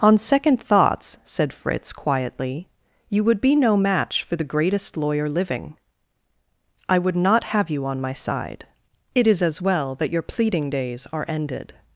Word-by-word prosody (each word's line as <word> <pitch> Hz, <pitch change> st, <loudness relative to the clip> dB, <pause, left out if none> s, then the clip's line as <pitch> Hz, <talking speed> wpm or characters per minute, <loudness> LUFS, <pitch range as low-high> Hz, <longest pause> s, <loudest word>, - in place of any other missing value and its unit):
"On 215 Hz, 0 st, +8 dB
second 275 Hz, +4 st, +4 dB
thoughts," 205 Hz, -4 st, +2 dB
said -, -, -2 dB
Fritz -, -, -4 dB
quietly, 130 Hz, +3 st, -3 dB, 0.4 s
"you 210 Hz, -1 st, +1 dB
would 230 Hz, -1 st, +3 dB
be 265 Hz, +6 st, +4 dB
no 235 Hz, -8 st, +4 dB
match 195 Hz, -1 st, +1 dB
for 170 Hz, -, -4 dB
the 165 Hz, -, -3 dB
greatest 160 Hz, +7 st, -1 dB
lawyer 150 Hz, 0 st, -1 dB
living. 175 Hz, +5 st, -4 dB, 1.1 s
I 185 Hz, -, +5 dB
would 180 Hz, 0 st, 0 dB
not 195 Hz, +6 st, +4 dB
have 205 Hz, -5 st, 0 dB
you 145 Hz, -3 st, -3 dB
on 135 Hz, -1 st, -4 dB
my 130 Hz, 0 st, -3 dB
side. 135 Hz, -, -6 dB, 0.5 s
It 245 Hz, -3 st, +4 dB
is 205 Hz, -5 st, +4 dB
as 165 Hz, 0 st, 0 dB
well 175 Hz, -8 st, 0 dB
that -, -, -2 dB
your 165 Hz, -1 st, -2 dB
pleading 180 Hz, -, -1 dB
days 130 Hz, -2 st, -4 dB
are 155 Hz, -1 st, -3 dB
ended." 155 Hz, -4 st, -6 dB
175 Hz, 170 wpm, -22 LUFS, 150-210 Hz, 1.1 s, On